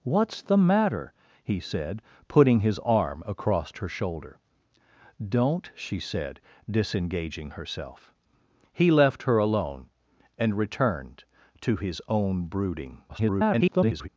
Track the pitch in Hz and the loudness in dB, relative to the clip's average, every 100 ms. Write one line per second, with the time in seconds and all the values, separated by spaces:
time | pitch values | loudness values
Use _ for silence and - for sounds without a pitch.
0 | 123 180 220 - - 202 180 202 208 98 | 0 0 0 -4 2 4 6 4 2 -2
1 | 67 _ _ _ - 95 - 85 76 107 | -8 _ _ _ -4 -4 -2 -6 -4 -8
2 | _ - _ 151 131 117 107 98 - 110 | _ -20 _ 6 6 6 4 0 0 0
3 | 78 73 90 98 110 92 78 - 92 - | 0 -6 -8 -4 0 0 -2 -10 -10 -6
4 | 95 80 69 - _ _ _ _ _ _ | -6 -6 -12 -20 _ _ _ _ _ _
5 | - _ 104 120 127 170 - - - 95 | -20 _ -4 0 0 -2 -8 -16 -8 -8
6 | - 87 71 67 _ - - 107 104 101 | -4 -6 -6 -10 _ -18 -2 -2 0 -2
7 | 87 87 82 82 76 - 78 - 67 - | -2 -4 -6 -8 -12 -12 -12 -10 -12 -14
8 | - _ _ _ _ _ _ - 175 151 | -20 _ _ _ _ _ _ 2 4 6
9 | 139 - - 113 107 107 78 67 65 _ | 4 2 0 2 4 0 -2 -8 -16 _
10 | _ _ _ - 110 104 107 - 127 80 | _ _ _ -2 0 0 -2 0 0 0
11 | 65 65 _ _ _ _ - 98 92 82 | -8 -18 _ _ _ _ -2 -2 -2 -6
12 | - 107 98 92 85 98 98 76 65 - | -2 -2 0 -2 -2 -2 -2 -4 -10 -14
13 | _ - 110 98 220 117 180 - 113 82 | _ -2 0 2 2 2 2 2 0 -2
14 | - | -10